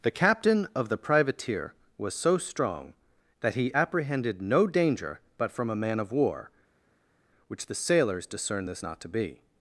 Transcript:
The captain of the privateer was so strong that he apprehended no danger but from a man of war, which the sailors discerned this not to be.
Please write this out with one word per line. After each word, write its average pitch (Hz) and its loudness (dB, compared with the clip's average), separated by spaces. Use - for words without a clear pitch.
The - 4
captain 214 4
of 120 -2
the 107 0
privateer 131 0
was 101 -4
so 175 2
strong 82 -4
that 113 0
he 123 -2
apprehended 135 -2
no 131 4
danger 156 0
but 113 -2
from 117 -4
a 110 -2
man 110 0
of 104 -4
war, 120 0
which - -10
the - -8
sailors 113 2
discerned 98 -6
this 87 -8
not 80 -8
to - -14
be. 87 -4